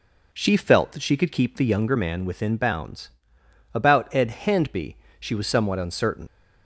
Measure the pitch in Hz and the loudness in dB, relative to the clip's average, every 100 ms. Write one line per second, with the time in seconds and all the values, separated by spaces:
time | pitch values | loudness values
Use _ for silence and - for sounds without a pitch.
0 | _ _ _ - - 202 - 110 71 151 | _ _ _ -4 0 0 6 4 4 -8
1 | - 143 175 - 123 - 127 101 110 131 | -2 0 0 0 -2 0 0 2 0 0
2 | 85 87 92 87 107 110 120 82 60 - | -2 -2 -6 -4 -4 -2 -2 -4 -8 -14
3 | - _ _ _ _ _ _ 117 143 143 | -20 _ _ _ _ _ _ 0 4 4
4 | - 135 113 107 - 202 143 95 73 - | 2 0 0 -2 0 0 0 -4 -8 -14
5 | - _ - 107 107 123 104 92 87 - | -20 _ -6 -4 0 0 0 -2 -4 -2
6 | 113 - - _ _ _ | -2 -2 -14 _ _ _